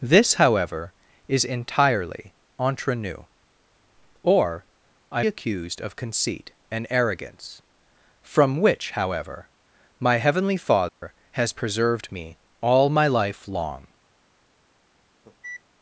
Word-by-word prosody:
This, - - +7
however, - - +2 0.3
is 135 -2 +2
entirely 125 - 0 0.2
entre 130 0 -1
nous; 100 -7 -8 1.0
or 85 -1 +2 0.5
I - - -1
accused 100 - -4
of 105 -2 -9
conceit 115 -4 -3 0.2
and 115 0 -5
arrogance, 120 -7 -2 0.6
from 145 +2 +2
which, 215 - +3
however, - - -5 0.5
my 125 -1 +4
Heavenly 185 +10 +2
Father - - 0 0.2
has 120 -2 0
preserved 115 -3 -1
me 85 -3 -12 0.2
all 130 +4 +5
my 150 +1 +4
life 105 -6 -1
long." 85 -5 -7
120 Hz, 100 wpm, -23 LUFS, 100-135 Hz, 1.0 s, This